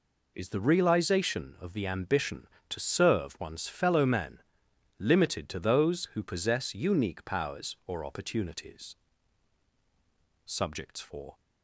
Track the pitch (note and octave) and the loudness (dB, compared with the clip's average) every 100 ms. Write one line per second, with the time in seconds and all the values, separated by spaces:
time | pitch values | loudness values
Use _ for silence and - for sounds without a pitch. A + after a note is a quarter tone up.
0 | _ _ _ - F#2 G#2 A2+ F3 F3+ F3 | _ _ _ -12 -6 -2 2 4 6 4
1 | E3 F#3+ - - G#2+ - F2+ G2+ G2 F#2+ | 4 0 0 -4 -8 -12 -8 -6 -2 -2
2 | F2+ C#3 - - - _ _ - - - | 2 2 2 -8 -12 _ _ -6 -2 4
3 | F3 G2+ C#2 - D#2+ E2 - - F3+ E3 | 4 4 0 -8 -10 -8 -10 -2 2 4
4 | C3+ A#2 C#2+ B1 _ _ _ _ _ _ | 4 2 -2 -14 _ _ _ _ _ _
5 | G2+ F3+ E3 - C#2+ F#2 G2 C3 D#3+ F3 | 4 6 4 0 -6 -2 2 4 4 0
6 | - A2+ G2 F2+ G2 B2 - F#2+ G#2+ F#3 | -6 -8 -6 -2 0 0 -4 -4 2 2
7 | G#2 D2+ - F#2+ D2+ C#2+ - - - F2 | 2 -2 -6 -4 -4 -6 -12 -12 -8 -6
8 | C#2+ - - A2+ F2 D#2+ - - - - | -6 -8 -6 -4 -4 -8 -14 -18 -18 -20
9 | _ _ _ _ _ _ _ _ _ _ | _ _ _ _ _ _ _ _ _ _
10 | _ _ _ _ - - E2+ - D2 - | _ _ _ _ -10 -2 -2 -4 -10 -12
11 | - D2 C#2 - _ _ | -12 -12 -12 -18 _ _